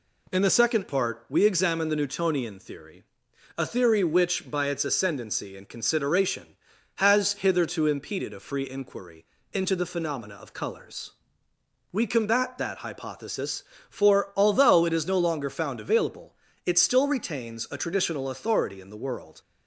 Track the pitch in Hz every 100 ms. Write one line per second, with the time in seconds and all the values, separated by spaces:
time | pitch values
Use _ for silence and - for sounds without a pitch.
0 | _ _ - 185 196 - 240 220 180 139
1 | 120 113 _ 147 208 175 180 165 160 151
2 | 143 - 170 151 117 95 - 90 78 87
3 | _ _ _ _ - - 160 240 247 214
4 | 175 170 170 - 135 147 143 143 139 -
5 | 185 143 110 - 101 95 101 120 - 156
6 | 143 180 196 - 87 _ _ _ _ -
7 | 196 208 196 - 190 175 165 - 151 143
8 | - 196 120 98 - 139 135 135 131 113
9 | 90 80 _ _ _ 190 190 185 175 175
10 | 160 135 104 104 104 - 139 87 - -
11 | - _ _ _ _ _ _ _ _ 190
12 | 233 233 214 240 254 - 117 98 113 104
13 | 110 92 107 - 143 - - - - -
14 | 202 202 196 - 208 196 269 175 170 165
15 | 151 190 170 160 139 - 151 117 110 220
16 | 147 - 82 _ _ _ - 165 - 254
17 | 277 277 - 143 117 113 - 143 165 185
18 | - 151 135 127 220 208 113 98 95 107
19 | 131 113 80 80 _ _